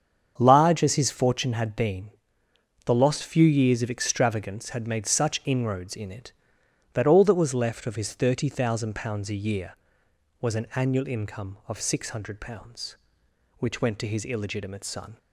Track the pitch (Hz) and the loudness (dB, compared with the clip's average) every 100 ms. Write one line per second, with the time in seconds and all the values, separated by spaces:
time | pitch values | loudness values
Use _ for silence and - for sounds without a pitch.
0 | _ _ _ - 123 139 165 165 147 - | _ _ _ 4 8 10 8 4 2 2
1 | 131 - 127 123 131 113 113 104 113 95 | 0 2 0 2 -2 -2 -2 -2 -2 -4
2 | 104 _ _ _ _ _ _ _ - 120 | -10 _ _ _ _ _ _ _ 0 4
3 | 139 147 - 160 160 143 127 120 120 123 | 4 2 -2 4 6 6 2 2 -2 -4
4 | - - 120 107 95 104 - 123 113 113 | -6 0 0 0 -6 -10 -10 -8 -4 -4
5 | 101 - 151 - - 127 113 95 90 - | -2 0 0 -2 -2 -2 -2 -4 -8 -12
6 | 101 98 - _ _ _ _ _ _ - | -12 -12 -18 _ _ _ _ _ _ 0
7 | 147 180 196 180 156 127 117 - - 113 | 6 8 6 4 0 0 -2 -4 -8 -6
8 | 98 - 127 127 143 - 120 113 110 104 | -8 0 0 0 -4 -2 -2 -2 -4 -6
9 | 117 104 101 101 107 101 85 - _ _ | -6 -6 -6 -4 -2 -4 -6 -16 _ _
10 | _ _ _ _ 120 107 - 131 131 131 | _ _ _ _ -4 -4 -4 -2 0 0
11 | 139 117 104 - 98 98 - 104 - - | -2 -6 -6 -8 -12 -12 -12 -8 -4 -4
12 | - 113 101 104 - 104 117 120 - - | -6 -10 -10 -12 -12 -14 -16 -14 -14 -16
13 | _ _ _ _ _ _ 120 - 123 104 | _ _ _ _ _ _ -6 -2 -2 -2
14 | 107 110 131 117 104 107 98 98 - - | -4 -6 -4 -6 -4 -6 -8 -10 -10 -12
15 | - 110 _ | -14 -20 _